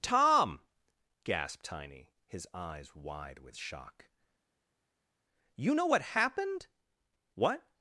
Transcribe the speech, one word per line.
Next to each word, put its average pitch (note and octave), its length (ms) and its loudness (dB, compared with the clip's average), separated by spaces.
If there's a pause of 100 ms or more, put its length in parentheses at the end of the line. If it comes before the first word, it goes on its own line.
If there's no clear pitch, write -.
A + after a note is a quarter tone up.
"Tom!" B3 600 4 (600)
gasped D#2+ 400 -2
Tiny, C#2+ 460 -12 (160)
his - 300 -10
eyes D#2+ 400 -10
wide D2 420 -10
with C2 180 -20
shock. - 540 -14 (1500)
"You F3 180 2
know E4+ 120 2
what C#4+ 320 2
happened?" F#4+ 500 -2 (680)
"What?" - 320 0 (140)